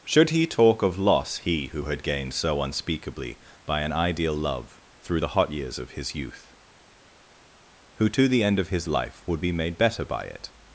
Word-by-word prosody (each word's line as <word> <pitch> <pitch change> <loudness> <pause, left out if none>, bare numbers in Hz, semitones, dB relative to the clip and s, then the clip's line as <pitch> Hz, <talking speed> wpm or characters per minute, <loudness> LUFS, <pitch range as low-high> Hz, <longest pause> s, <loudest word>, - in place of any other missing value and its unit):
Should 155 +1 +6
he 165 0 +3
talk 115 -5 +5
of 95 -2 +1
loss 100 +1 +3
he 80 -6 -1
who - - -7
had - - -4
gained 70 -3 -3
so 75 +2 0
unspeakably 70 +3 -5 0.3
by 75 -1 0
an 75 +1 -2
ideal 85 -1 0
love 75 -2 -5 0.2
through 85 -2 -1
the - - -3
hot - - +3
years 70 -5 -6
of 60 - -10
his - - -6
youth, - - -10 1.4
who 110 -1 +3
to 135 0 +4
the 125 -4 +4
end 100 -1 +3
of 95 -1 -1
his 85 -2 -2
life 75 - -2
would 85 -3 -1
be 90 +2 -1
made 85 0 -3
better 115 0 +2
by - - -5
it? - - -12
85 Hz, 195 wpm, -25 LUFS, 75-105 Hz, 1.4 s, Should